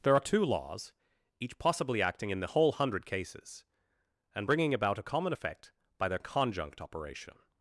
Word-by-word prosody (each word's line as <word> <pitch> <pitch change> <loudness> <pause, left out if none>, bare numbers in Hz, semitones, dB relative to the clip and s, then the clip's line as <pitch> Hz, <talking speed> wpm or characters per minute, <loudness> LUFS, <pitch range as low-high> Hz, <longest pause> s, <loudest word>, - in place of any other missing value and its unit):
There 135 0 +7
are 140 - +8
two 205 +6 +3
laws, - - -3 0.5
each 125 -1 -7
possibly 135 -9 +2
acting 95 +3 -1
in 95 -1 -2
the 90 - -3
whole 155 -1 +5
hundred 140 -3 -1
cases, 95 -2 -7 0.7
and 100 - -5
bringing 150 0 +4
about 105 -4 +2
a - - -7
common - - -1
effect - - -6 0.3
by 95 - +1
their 95 -1 -2
conjunct 100 - -2
operation. - - -11
120 Hz, 175 wpm, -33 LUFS, 95-140 Hz, 0.7 s, are